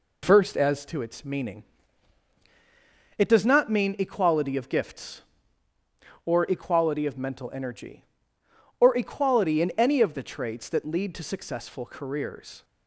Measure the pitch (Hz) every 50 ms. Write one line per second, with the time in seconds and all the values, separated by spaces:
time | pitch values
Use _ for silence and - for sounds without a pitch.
0 | _ _ _ _ - - 190 208 185 - - 147 143 143 147 143 - - 165 151
1 | 117 - - - - 139 139 139 131 107 92 104 - _ _ _ _ _ _ _
2 | _ _ _ _ _ _ _ _ _ _ _ _ _ _ _ _ _ _ _ _
3 | _ _ _ - 202 - 226 202 165 240 269 302 - 226 214 208 196 196 196 202
4 | 190 - - - 190 175 160 156 143 139 135 135 127 - - 147 113 - - -
5 | - - - - _ _ _ _ _ _ _ _ _ _ _ _ _ _ _ _
6 | _ - - - _ 170 170 175 175 - 190 - - - 175 170 165 160 147 151
7 | 151 143 123 127 127 135 135 - 131 - - 135 131 123 120 - 117 110 107 -
8 | _ _ _ _ _ _ _ _ _ _ _ _ _ _ _ _ 240 254 - 247
9 | 214 - - - 285 269 254 233 190 160 156 151 170 180 - - 233 269 294 269
10 | 226 165 139 135 123 - - - 131 117 113 117 - - - 156 - 151 156 180
11 | 202 196 - - 160 - 196 185 - - 143 117 - - - - 120 - - -
12 | 143 131 139 147 135 104 92 - - - - - _ _ _ _ _